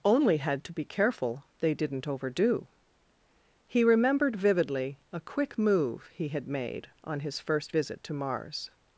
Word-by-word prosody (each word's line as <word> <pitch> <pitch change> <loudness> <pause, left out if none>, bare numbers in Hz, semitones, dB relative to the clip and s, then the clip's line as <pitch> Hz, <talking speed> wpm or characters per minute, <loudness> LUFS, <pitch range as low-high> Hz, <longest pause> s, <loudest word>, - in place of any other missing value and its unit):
Only 220 - +6
had 140 -1 -2
to 170 - -10
be 155 -3 -4
careful 140 - 0 0.2
they 160 -1 +2
didn't 140 -3 -4
overdo. 140 - 0 1.0
He 240 -1 +3
remembered 255 +4 +5
vividly 145 -9 +1
a 170 - -5
quick 285 - -4
move 195 - +2
he 160 -3 -4
had 145 -3 -5
made 135 -3 -5
on 150 -2 -5
his 145 -1 -4
first 150 -2 -2
visit 155 -4 -1
to - - -7
Mars. 135 -5 -5
155 Hz, 155 wpm, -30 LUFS, 140-205 Hz, 1.0 s, Only